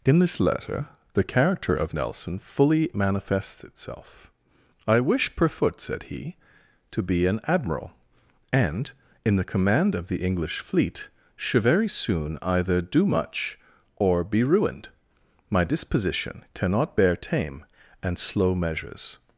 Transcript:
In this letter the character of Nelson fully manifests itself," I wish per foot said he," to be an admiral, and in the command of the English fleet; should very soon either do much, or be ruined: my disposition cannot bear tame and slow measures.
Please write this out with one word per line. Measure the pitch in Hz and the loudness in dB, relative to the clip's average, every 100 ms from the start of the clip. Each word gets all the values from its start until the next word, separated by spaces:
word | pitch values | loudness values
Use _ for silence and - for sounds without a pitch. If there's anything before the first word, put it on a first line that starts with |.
In | - 160 | 6 4
this | 175 - | 4 2
letter | 87 - - - 143 _ _ | 0 0 -4 -6 -6 _ _
the | - | -2
character | - 123 156 190 - | 2 2 2 0 -2
of | 76 80 | 0 0
Nelson | 80 60 - - 92 | -2 -4 -6 -8 -8
fully | - - 143 156 156 | -8 2 2 4 0
manifests | 104 98 98 - 98 - - | 0 0 0 -2 -4 -4 -14
itself," | - - - - - - - _ _ _ _ _ - | -16 -14 -12 -12 -18 -20 -20 _ _ _ _ _ 2
I | 113 | 2
wish | 131 254 - | 4 0 0
per | - 165 | 0 -2
foot | - 135 - | 2 -2 -2
said | - - | -8 -8
he," | - 65 160 - _ _ _ _ _ | -8 -10 -10 -14 _ _ _ _ _
to | - | -6
be | 90 87 | 0 2
an | 90 107 - | 2 0 0
admiral, | 180 113 73 - _ _ _ _ _ _ | 0 0 -4 -6 _ _ _ _ _ _
and | 135 92 85 - - _ _ | 0 0 -2 -6 -10 _ _
in | 113 98 | 0 2
the | |
command | 90 95 95 120 196 | 2 0 2 4 2
of | 101 87 | -2 -4
the | 90 | -2
English | 92 90 78 - | -2 -2 -4 -6
fleet; | - 185 87 - - _ _ | -2 0 0 -4 -14 _ _
should | _ - 123 | _ 0 2
very | 113 175 220 | 4 2 0
soon | - - 87 76 78 | -2 -2 -2 -2 -4
either | 90 90 90 90 | 0 0 2 0
do | 87 151 196 | 2 2 2
much, | 80 - - - - _ _ _ | 0 -2 -8 -8 -10 _ _ _
or | _ 95 87 | _ 2 2
be | 87 107 | 2 0
ruined: | 127 190 139 64 - _ _ _ _ _ _ | 2 2 0 -4 -18 _ _ _ _ _ _
my | 92 | 0
disposition | 87 160 - 131 92 - - - - | 2 0 0 0 0 -2 -8 -12 -18
cannot | - 95 101 160 - | -4 0 0 0 4
bear | 92 | 4
tame | 87 - 160 78 71 - _ - _ | 2 -2 -2 -2 -8 -18 _ -20 _
and | 92 87 | -4 -2
slow | - 107 92 | -2 2 2
measures. | 92 85 80 - - - - _ | 2 -2 -4 -8 -12 -14 -14 _